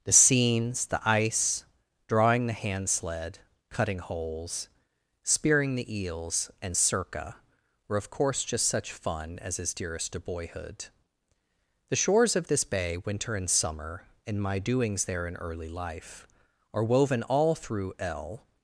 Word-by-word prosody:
The - - -6
scenes, 120 -1 +8
the - - -3
ice, 110 0 +3 0.4
drawing 115 +2 +4
the 115 - -2
hand 95 -3 -4
sled, 85 +1 -2 0.3
cutting 100 -4 -2
holes, 80 -1 -7 0.5
spearing 145 -4 +3
the 120 -3 -6
eels, 85 -4 -3
and 90 -3 -7
circa, - - +1 0.5
were 105 - -2
of 105 0 -8
course 135 -3 0
just - - +1
such - - 0
fun 80 +2 -7
as 90 -1 -5
is 90 0 -2
dearest 85 -3 -6
to - - -7
boyhood. 85 -2 -10 1.0
The - - 0
shores 215 +3 +5
of 180 -3 -2
this 145 -7 +3
bay, 90 -5 -3
winter 105 +4 -5
and 90 -2 -4
summer, 80 +4 +1 0.2
and 105 -3 -4
my 100 -1 -2
doings 105 -2 0
there 85 -3 -5
in 85 - -10
early 80 -2 -9
life, 85 -1 -11 0.5
are 105 - -1
woven 130 +1 +3
all 145 +8 +2
through 100 -10 -7
L. - - -8
100 Hz, 150 wpm, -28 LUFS, 85-120 Hz, 1.0 s, scenes